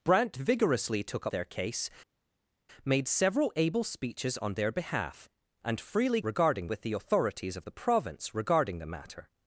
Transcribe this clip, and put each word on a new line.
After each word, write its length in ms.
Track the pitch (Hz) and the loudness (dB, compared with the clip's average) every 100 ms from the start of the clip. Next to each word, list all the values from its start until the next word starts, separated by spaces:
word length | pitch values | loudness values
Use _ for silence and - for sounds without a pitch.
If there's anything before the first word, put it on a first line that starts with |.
Brant 320 | - 190 240 | 6 4 4
vigorously 680 | 127 135 247 196 123 - 107 | -2 0 2 4 2 0 -2
took 240 | - 107 110 | -2 -4 -4
their 140 | 92 | -4
case, 460 | 90 - 95 - - - - _ _ _ _ _ _ - | -4 -4 -4 -4 -8 -12 -20 _ _ _ _ _ _ -10
made 240 | 135 135 131 | 0 0 2
several 460 | - 185 214 294 | 2 2 4 0
able 280 | - 160 208 | 2 2 0
speeches 540 | 220 - 123 - 127 - | -4 -6 -8 -4 -4 -2
on 160 | 104 | -2
their 160 | 101 107 | 0 0
behalf, 580 | 117 165 127 76 - - _ _ _ | -2 -4 -4 -4 -10 -20 _ _ _
and 160 | - 113 | -4 -4
freely 420 | - 202 254 233 | -2 0 2 0
regarding 460 | 110 110 165 104 87 | 0 2 2 2 -4
with 140 | 107 | -4
the 100 | 117 | -4
authorities 640 | 104 - 202 117 - 95 90 | -4 0 2 2 -2 -6 -6
of 100 | |
the 80 | - | -12
province 600 | - - 233 113 73 - | -6 0 0 0 -10 -6
regarding 460 | 110 107 165 117 87 | -4 2 2 2 -4
the 60 | 78 | -8
matter. 440 | 80 - - - _ | -10 -10 -16 -18 _